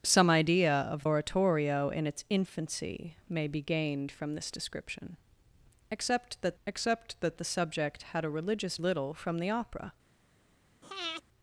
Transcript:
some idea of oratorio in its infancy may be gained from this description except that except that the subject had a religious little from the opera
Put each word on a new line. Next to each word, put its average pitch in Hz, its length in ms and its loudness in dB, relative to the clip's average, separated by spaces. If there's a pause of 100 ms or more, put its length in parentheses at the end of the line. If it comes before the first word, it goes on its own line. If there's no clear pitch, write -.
some 180 280 8
idea 160 580 4
of 156 160 -6
oratorio 151 880 2
in 160 160 -2
its - 240 -6
infancy 170 840 -4 (120)
may 156 200 -2
be 147 140 -4
gained 147 500 -2
from 151 240 -6
this - 160 -8
description - 640 -10 (760)
except - 520 -2
that 180 240 -2
except - 560 -2
that 165 200 -2
the 180 60 -6
subject 160 580 -2 (100)
had 165 120 -2
a 156 40 -2
religious 180 520 -2
little 160 320 0
from 170 260 -4
the 180 120 -2
opera 226 420 -6 (1500)